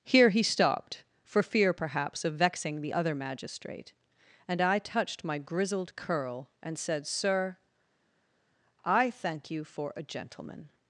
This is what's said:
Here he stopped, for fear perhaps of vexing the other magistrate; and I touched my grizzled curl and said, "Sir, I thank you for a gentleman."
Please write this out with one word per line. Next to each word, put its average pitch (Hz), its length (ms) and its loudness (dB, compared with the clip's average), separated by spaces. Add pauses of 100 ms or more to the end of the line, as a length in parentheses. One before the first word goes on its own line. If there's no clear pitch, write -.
Here 247 260 8
he 202 140 4
stopped, - 600 0 (200)
for - 200 2
fear 196 300 4
perhaps 147 520 -4
of 160 80 0
vexing 156 480 0
the 147 120 -4
other 165 220 0
magistrate; - 800 -8 (540)
and 180 140 -2
I 185 180 4
touched - 460 -4
my 151 140 -2
grizzled 185 580 -2
curl 135 520 -4 (140)
and 160 160 -6
said, 151 260 -2
"Sir, 190 520 -2 (1300)
I 226 280 2
thank 160 360 -8
you 156 160 -6
for 147 320 -8
a - 60 -10
gentleman." - 680 -12 (200)